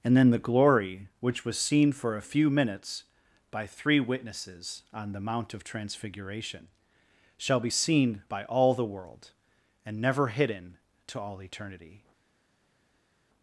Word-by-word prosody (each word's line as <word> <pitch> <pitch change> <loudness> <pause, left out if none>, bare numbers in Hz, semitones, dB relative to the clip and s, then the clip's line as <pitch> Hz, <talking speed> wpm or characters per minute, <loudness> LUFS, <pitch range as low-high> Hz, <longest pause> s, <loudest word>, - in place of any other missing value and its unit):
And 125 +2 +6
then 130 -2 +9
the 115 - +2
glory 120 -7 +4
which 120 0 -3
was 115 -2 -3
seen 145 0 +5
for 120 -6 -4
a 105 - -10
few 150 +6 +2
minutes, 135 -9 -1 0.5
by - - -6
three 150 -1 +2
witnesses 115 -9 -6
on 105 -1 -9
the 100 - -9
Mount 115 +3 -5
of 110 - -12
Transfiguration, 105 -1 -9 0.7
shall 130 -2 +1
be 120 0 -3
seen 125 -4 +3
by 100 +1 -6
all 130 0 +4
the 125 -1 -2
world, 95 -5 -12 0.6
and 110 +1 -8
never 135 +2 +2
hidden 110 - -2 0.3
to - - -9
all 100 -1 -10
eternity. 95 -1 -15
115 Hz, 145 wpm, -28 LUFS, 100-130 Hz, 0.7 s, then